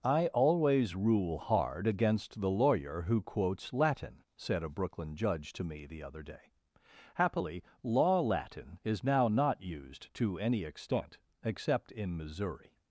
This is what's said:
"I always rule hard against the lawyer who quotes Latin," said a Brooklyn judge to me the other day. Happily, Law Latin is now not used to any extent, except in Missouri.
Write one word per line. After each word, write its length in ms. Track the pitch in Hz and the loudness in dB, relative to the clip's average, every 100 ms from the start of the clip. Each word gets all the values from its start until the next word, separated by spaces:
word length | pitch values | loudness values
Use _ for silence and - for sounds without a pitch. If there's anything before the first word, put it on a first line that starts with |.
"I 240 | 123 151 175 | 2 2 2
always 680 | 120 139 175 147 139 110 | 4 4 4 4 4 2
rule 420 | 92 110 110 87 78 | 2 4 4 2 -2
hard 480 | - 107 64 73 | 2 2 2 0
against 560 | 104 98 110 107 - 110 | -2 2 2 2 -2 -4
the 80 | 98 | 0
lawyer 540 | 98 139 113 71 80 | 4 4 2 -2 -6
who 180 | 82 113 | 2 0
quotes 500 | - 110 92 95 - | 2 -2 0 -2 -6
Latin," 520 | 123 156 135 - - _ | 0 0 0 -8 -14 _
said 280 | - - 92 | -14 -4 -2
a 60 | 80 | -2
Brooklyn 460 | 76 90 - 78 | -4 -4 -4 -8
judge 380 | 76 107 82 73 | -2 -2 -2 -6
to 100 | - | -8
me 220 | 87 76 | -6 -6
the 160 | 71 78 | -12 -12
other 220 | 71 78 | -12 -12
day. 260 | 76 - _ _ _ _ _ - - | -14 -16 _ _ _ _ _ -20 -14
Happily, 460 | - 180 180 - 87 - _ | -2 -2 0 -4 -8 -12 _
Law 360 | 123 117 170 185 | 0 2 4 4
Latin 600 | 127 87 - - 65 87 | 2 0 -2 -12 -12 -8
is 200 | 110 107 | -4 -2
now 240 | 127 135 120 | 2 4 4
not 340 | 107 143 - | 4 2 0
used 500 | 95 78 67 - - | -6 -8 -10 -16 -18
to 240 | - 113 82 | -2 -2 0
any 240 | 110 117 | 0 0
extent, 560 | 78 - - 127 - - _ _ | -4 -10 -4 -4 -4 -18 _ _
except 480 | 113 - - 123 - | -6 -4 -2 -2 -2
in 260 | 113 98 85 | -6 -4 -4
Missouri. 560 | 78 80 101 76 - _ _ | -6 -4 -4 -6 -14 _ _